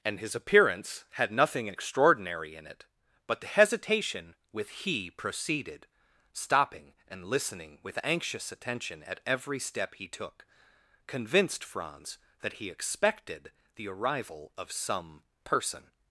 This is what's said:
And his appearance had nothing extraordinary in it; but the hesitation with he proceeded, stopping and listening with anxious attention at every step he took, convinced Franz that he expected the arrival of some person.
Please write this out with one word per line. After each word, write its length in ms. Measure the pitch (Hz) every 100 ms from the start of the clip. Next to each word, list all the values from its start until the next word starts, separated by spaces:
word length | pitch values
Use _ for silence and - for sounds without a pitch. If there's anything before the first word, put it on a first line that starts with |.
And 160 | 107 98
his 160 | 110
appearance 680 | 123 - 202 160 92 - - -
had 200 | - 113
nothing 360 | 113 151 135 107
extraordinary 880 | 90 - - 147 131 90 85 78
in 100 | 80
it; 200 | 76 - - _ _ _ -
but 140 | 117
the 60 | -
hesitation 880 | - 208 226 - 220 - 92 85 - _
with 180 | 107 104
he 420 | - 196 131 90
proceeded, 760 | - 104 - - 151 98 73 - _ _ _ _
stopping 600 | - - 139 139 - 71 _ _
and 180 | 95
listening 540 | 90 135 - 95 78 73
with 160 | 95 135
anxious 480 | 139 170 - - -
attention 520 | - 123 120 - 82
at 180 | 76 95
every 340 | - 127 143 135
step 360 | - 113 95
he 120 | - 92
took, 380 | - 92 - - _ - _ _ _ -
convinced 560 | 131 107 170 185 -
Franz 540 | - 95 80 71 - - _ _
that 120 | 104
he 160 | - 98
expected 840 | 82 - - 208 208 - 78 - _ _
the 120 | - 104
arrival 640 | 95 120 143 104 78 76 -
of 140 | 90
some 520 | - - 98 82 76 _ _
person. 480 | - 135 - - - _ _